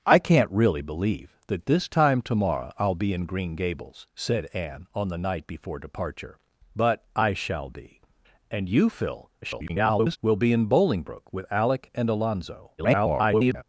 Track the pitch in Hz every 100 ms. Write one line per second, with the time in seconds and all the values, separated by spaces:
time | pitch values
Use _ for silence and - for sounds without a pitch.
0 | - 175 - 165 107 98 113 76 73 78
1 | 104 147 - _ - 92 - 165 - 165
2 | 147 127 - 110 95 69 62 - 101 85
3 | 101 90 87 92 90 80 90 85 69 -
4 | - - - 117 - 95 80 69 85 107
5 | 101 87 95 90 - 82 - 73 - -
6 | 85 - - - _ _ _ - 117 110
7 | _ - 110 92 - 82 69 - - _
8 | _ _ _ _ _ 107 92 113 226 -
9 | 85 60 - _ - - 82 85 107 110
10 | 113 - 110 104 117 117 107 135 190 98
11 | 78 62 _ 95 92 104 117 131 - -
12 | 117 107 110 101 - - - - - 101
13 | 110 - 107 107 123 127